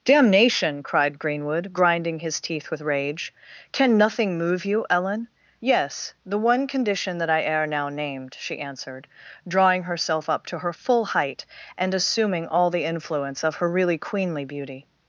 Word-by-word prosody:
"Damnation!" 230 - +6
cried 145 0 +1
Greenwood, 155 +4 -3
grinding 170 -2 +2
his 160 -1 -3
teeth 155 -3 -6
with 155 -1 -5
rage. 145 +1 -2 0.4
"Can 250 -6 +4
nothing 210 -3 +3
move 175 +3 -1
you, 210 +3 0
Ellen?" 195 +6 0 0.3
"Yes, 155 - 0
the 200 +2 -2
one 240 +4 +3
condition 205 -9 -2
that 165 -1 -2
I 160 0 +3
ere 155 0 +1
now 145 -1 -2
named," 140 -3 -7
she - - -7
answered, 130 -1 -10 0.4
drawing 185 0 +4
herself 165 -3 -2
up - - -2
to - - -6
her 175 -1 -4
full 235 +5 +1
height, 140 -8 -1 0.3
and 185 +1 -1
assuming 190 -2 +1
all 175 +2 +3
the 175 -3 -1
influence 155 -4 -4
of 160 - 0
her 175 -1 0
really 175 -2 +1
queenly 170 -7 -4
beauty. 140 -1 -10
170 Hz, 165 wpm, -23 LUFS, 150-195 Hz, 0.4 s, Damnation